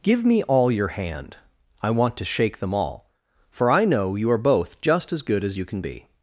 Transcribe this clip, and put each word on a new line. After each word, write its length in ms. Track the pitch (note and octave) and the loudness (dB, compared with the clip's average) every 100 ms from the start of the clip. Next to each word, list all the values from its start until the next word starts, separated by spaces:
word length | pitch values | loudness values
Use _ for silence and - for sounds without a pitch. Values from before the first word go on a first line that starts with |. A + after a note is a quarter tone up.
"Give 200 | F#3+ A#3+ | 2 2
me 200 | A#3 A#3 | 2 2
all 280 | - C3+ B2 | 2 2 4
your 180 | G#2+ G2 | 2 -2
hand, 480 | - F2 D2 C#2 - _ _ _ _ | -4 -6 -8 -12 -20 _ _ _ _
I 100 | A2 | -2
want 260 | A#2 A#2+ - | 2 0 -2
to 80 | |
shake 340 | - - A2 - | -8 -2 -2 -2
them 140 | F#2+ | -4
all; 380 | G2+ D2+ - _ _ _ _ _ | -2 -2 -6 _ _ _ _ _
for 200 | - B2 | -2 2
I 160 | D3+ | 4
know 300 | G#3+ B2 F#2+ | 4 2 0
you 160 | G2+ A2+ | -2 0
are 60 | A#2 | 2
both 440 | C3 A2+ - - | 2 2 0 -4
just 300 | D3 E3+ - | 0 0 -2
as 100 | D#3+ | -8
good 220 | C#3 G#2 | -2 -2
as 160 | G2+ F#2+ | 0 -4
you 80 | |
can 160 | F2+ G2 | -6 -6
be." 280 | E2 A#1+ _ _ | -8 -12 _ _